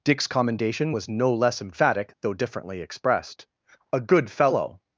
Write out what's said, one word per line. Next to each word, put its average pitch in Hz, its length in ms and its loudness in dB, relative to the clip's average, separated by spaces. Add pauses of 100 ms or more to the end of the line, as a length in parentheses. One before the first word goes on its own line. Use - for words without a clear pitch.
Dick's 143 220 2
commendation 117 680 -2
was 107 160 -4
no 120 260 0
less 117 260 0
emphatic 104 600 -2
though 104 120 -2
differently 95 480 -6
expressed: - 680 -2 (460)
"A 135 60 0
good 127 320 2
fellow! 120 480 0 (200)